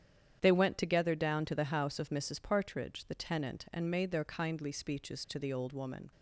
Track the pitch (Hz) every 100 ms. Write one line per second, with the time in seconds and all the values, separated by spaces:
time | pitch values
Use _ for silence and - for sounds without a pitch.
0 | - - - - 190 180 190 - 170 170
1 | 170 160 156 156 156 151 143 156 143 -
2 | 156 143 - - - 202 190 139 120 -
3 | - 165 - 165 135 - - 170 170 175
4 | 185 170 151 - 160 160 147 - - 139
5 | - 135 - 147 139 131 127 135 135 131
6 | - -